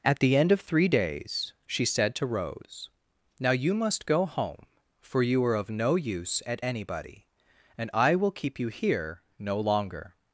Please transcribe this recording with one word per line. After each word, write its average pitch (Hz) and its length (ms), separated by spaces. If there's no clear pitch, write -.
At 139 160
the 131 160
end 156 160
of 196 100
three 165 260
days 92 640
she - 180
said 107 300
to 143 100
Rose. - 640
"Now 127 120
you 131 220
must 220 320
go 165 200
home, 120 400
for - 220
you 123 240
are 120 100
of 104 140
no 113 260
use 104 500
at 117 160
anybody, 95 640
and 113 160
I 127 220
will 196 160
keep - 280
you 120 100
here 90 540
no 101 200
longer." 104 580